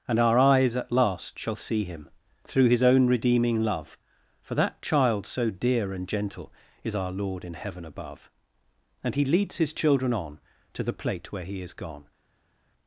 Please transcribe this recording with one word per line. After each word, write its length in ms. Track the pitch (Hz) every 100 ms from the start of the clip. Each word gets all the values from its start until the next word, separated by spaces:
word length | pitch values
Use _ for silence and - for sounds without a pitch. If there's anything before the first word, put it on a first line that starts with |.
| -
And 120 | 113
our 180 | 117 120
eyes 380 | 139 135 131
at 160 | 120 -
last 460 | 120 110 92 - -
shall 180 | -
see 280 | 107 - 110
Him, 260 | 90 80 73 _ _ _
Through 240 | - 135 127
His 140 | 120
own 240 | 123 131 123
redeeming 560 | 123 123 120 120 113
love, 340 | 110 85 76 - _ _ _ _
For 140 | -
that 260 | 120 190 _
Child 440 | - 147 127 104
so 240 | 98 - 117
dear 440 | 95 123 123 98
and 140 | 95 92
gentle 440 | 104 104 - - _ _ _
Is 120 | 120
our 160 | 101 92
Lord 340 | 92 98 92
in 80 | 87
Heaven 320 | 85 104 90
above; 460 | 82 82 76 73 _ _ _ _ _ _ _ _
And 120 | 127
He 100 | 135
leads 320 | 135 180 202 -
His 160 | 151
children 400 | - 156 139 127
on 260 | 110 78 76 _ _ _
To 100 | -
the 100 | 104
plate 380 | - 131 92 -
where 140 | 98
He 160 | 87 98
is 120 | 90
gone. 320 | - 87 73 73 _ _ _ _ _ _ _